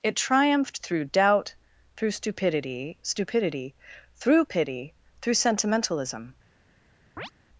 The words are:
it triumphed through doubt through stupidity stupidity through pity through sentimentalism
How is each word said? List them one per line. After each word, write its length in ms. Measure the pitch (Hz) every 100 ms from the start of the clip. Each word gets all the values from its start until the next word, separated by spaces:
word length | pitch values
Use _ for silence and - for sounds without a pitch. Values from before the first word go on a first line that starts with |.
it 120 | 214
triumphed 640 | 202 - 262 285 285 269 -
through 340 | - 170 143
doubt 400 | 190 196 208 - - _ _ _
through 140 | - 220
stupidity 880 | 202 220 202 190 151 131 123 139 -
stupidity 720 | - - 190 233 190 143 131 _ - - -
through 300 | _ 240 320
pity 500 | 320 180 139 127 139 _ _ -
through 140 | 233
sentimentalism 1000 | 233 240 214 214 220 220 156 131 113 120 - _ _ _ _ _ _ _ - - _ _